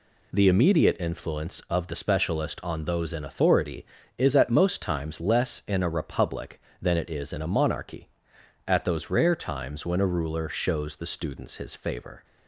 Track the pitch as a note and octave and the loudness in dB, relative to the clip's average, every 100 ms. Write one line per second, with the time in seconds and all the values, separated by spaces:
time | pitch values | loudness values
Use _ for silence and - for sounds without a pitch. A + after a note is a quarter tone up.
0 | _ _ _ G2+ G2 F#2 D#3 F3+ G2+ - | _ _ _ 4 6 8 6 6 4 2
1 | E2+ E2 E2+ D2+ D#2+ - - F2+ F2 - | -2 -2 -4 -4 -4 -6 -2 -2 -2 -4
2 | - G2 - D#2+ D2+ - F2 D#2+ D#2 E2+ | 0 0 0 -2 -4 -6 -6 -4 -2 -2
3 | E2 D#2+ C#2+ - D#3+ B2 D2 B1+ - - | -2 -4 -8 0 4 4 0 -10 -14 -20
4 | _ - C3 C3+ B2 B2+ F#3+ - - D2 | _ 0 2 4 4 4 2 0 -2 -2
5 | D2+ - F2 A#2 C3 - - G2 F2+ D#2+ | -4 -4 0 2 0 -4 -2 -2 0 -2
6 | - - G2 C2 A#1+ - _ _ F2+ E2+ | -4 -2 -2 -2 -10 -16 _ _ 0 0
7 | C#2 D2+ C#2+ D2+ D#2 A2 C#3+ C#2 - - | -2 -6 -4 -4 -2 0 0 -2 -8 -14
8 | - _ _ _ _ _ - F#2 - E2 | -16 _ _ _ _ _ 0 0 2 -2
9 | - F#2+ E3+ F3 - C#2 B1+ D2+ F2 F2+ | 0 0 2 0 -4 -6 -6 -6 -2 0
10 | G2 F2 D#2+ D#2+ D#2+ - - D#2+ D2+ - | 2 0 0 -2 -4 -2 -2 -2 -4 -6
11 | D#2 - D#2 C2+ C2 - - - F2 B1 | -6 -4 -6 -6 -10 -10 -10 -6 -6 -6
12 | - - _ _ | -10 -18 _ _